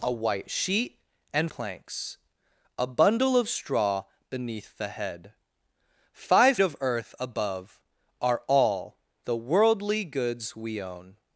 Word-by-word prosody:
"A 125 - +1
white 115 -4 -2
sheet 205 +6 0 0.3
and 155 +2 +1
planks, - - -7 0.6
A 125 - +1
bundle 230 - +4
of 240 -2 +3
straw 100 - 0 0.3
beneath 120 -5 -7
the - - -3
head, - - -8 0.8
Five 255 +1 +6
of 185 -6 +3
earth 120 -4 -2
above 105 -6 -5 0.4
Are 120 -1 +1
all 115 -9 +2 0.3
the 120 - -1
worldly 205 - +3
goods 120 -6 -3
we 110 -1 -6
own." 95 +1 -11
125 Hz, 120 wpm, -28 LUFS, -, 0.8 s, Five